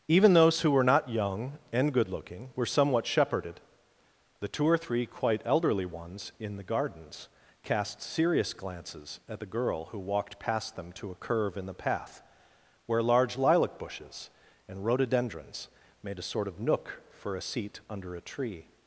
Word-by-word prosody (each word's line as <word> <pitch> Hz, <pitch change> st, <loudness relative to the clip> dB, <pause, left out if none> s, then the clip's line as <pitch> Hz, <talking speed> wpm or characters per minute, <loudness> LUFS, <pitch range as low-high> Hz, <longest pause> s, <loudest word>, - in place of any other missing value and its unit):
Even 185 Hz, +5 st, +8 dB
those 165 Hz, -1 st, +8 dB
who 155 Hz, -, +4 dB
were 135 Hz, -2 st, +6 dB
not 130 Hz, +1 st, +5 dB
young 115 Hz, +6 st, -3 dB
and 130 Hz, +5 st, +2 dB
good 115 Hz, -6 st, +3 dB
looking 110 Hz, +7 st, -9 dB
were 125 Hz, -, 0 dB
somewhat 135 Hz, -2 st, +3 dB
shepherded. -, -, +1 dB, 0.8 s
The 100 Hz, -, -4 dB
two 150 Hz, +8 st, 0 dB
or 165 Hz, +1 st, +6 dB
three 120 Hz, -7 st, -2 dB
quite 110 Hz, -1 st, -1 dB
elderly 120 Hz, -, +2 dB
ones 85 Hz, +3 st, -10 dB
in 105 Hz, -2 st, -7 dB
the 100 Hz, -, -10 dB
Gardens 90 Hz, -, -4 dB, 0.3 s
cast 105 Hz, 0 st, -2 dB
serious 165 Hz, +1 st, +1 dB
glances 85 Hz, -5 st, -10 dB
at -, -, -8 dB
the -, -, -6 dB
girl 80 Hz, 0 st, -2 dB
who 110 Hz, -, -9 dB
walked 100 Hz, +1 st, -3 dB
past 110 Hz, +1 st, -3 dB
them 90 Hz, -1 st, -10 dB
to 95 Hz, +1 st, -9 dB
a -, -, -11 dB
curve 105 Hz, -1 st, -2 dB
in 95 Hz, -, -6 dB
the 95 Hz, -, -8 dB
path -, -, -4 dB, 0.6 s
where 115 Hz, 0 st, +1 dB
large 120 Hz, +1 st, +4 dB
lilac 135 Hz, -, +4 dB
bushes -, -, -11 dB, 0.4 s
and 95 Hz, +2 st, -9 dB
rhododendrons 125 Hz, -1 st, 0 dB, 0.3 s
made 100 Hz, -2 st, -8 dB
a -, -, -7 dB
sort 100 Hz, +2 st, -2 dB
of 95 Hz, -, -9 dB
nook -, -, -1 dB
for 100 Hz, -, -7 dB
a 95 Hz, -, -6 dB
seat 105 Hz, -4 st, -5 dB
under 95 Hz, -4 st, -8 dB
a 85 Hz, -, -10 dB
tree. 105 Hz, -, -7 dB
110 Hz, 175 wpm, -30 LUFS, 95-130 Hz, 0.8 s, Even